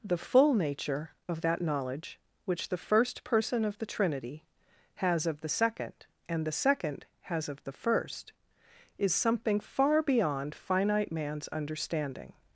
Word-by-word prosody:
The 180 -4 0
full 270 - +6
nature 150 - -1 0.2
of 170 -2 -4
that 165 +1 +1
knowledge 145 -2 -3 0.3
which 180 -2 -2
the 180 - -1
first 220 +7 +2
Person 225 +1 +2
of 210 -1 -2
the 225 - -4
Trinity 150 - -2 0.5
has 175 -3 +1
of 155 -2 -2
the 155 - -5
Second, 225 +8 -1 0.2
and 165 -2 -2
the 155 - -1
Second 160 - +1 0.2
has 165 -3 -3
of 140 -1 -8
the 135 - -7
First, 230 +11 -2 0.6
is 195 -4 +2
something 225 0 +2
far 285 +8 +3
beyond 150 - +1
finite 205 +2 +1
man's 150 -2 -4
understanding. 155 -2 -4
170 Hz, 150 wpm, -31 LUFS, 150-215 Hz, 0.6 s, full